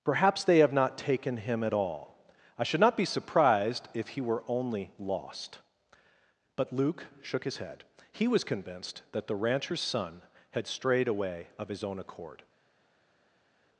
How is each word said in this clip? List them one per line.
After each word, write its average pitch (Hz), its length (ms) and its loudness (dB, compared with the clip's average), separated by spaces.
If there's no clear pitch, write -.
"Perhaps 165 400 2
they 175 160 8
have 143 140 8
not 135 240 4
taken 131 400 0
him 113 260 -2
at 110 100 0
all. 87 440 -2
I 120 60 -2
should 156 160 0
not 226 180 6
be 196 80 2
surprised 120 880 2
if 113 160 -6
he - 120 -6
were 117 260 -2
only 120 500 -4
lost." 95 640 -6
But - 180 -4
Luke 139 340 -2
shook - 220 -4
his - 140 -6
head. 82 260 -12
He 220 160 -2
was 240 160 2
convinced 92 680 -8
that 107 160 -4
the 110 80 -2
rancher's 127 460 -2
son 90 420 -6
had 113 160 -4
strayed 127 400 0
away 95 400 -2
of 107 120 -8
his 104 140 -6
own 98 160 -4
accord. 82 440 -14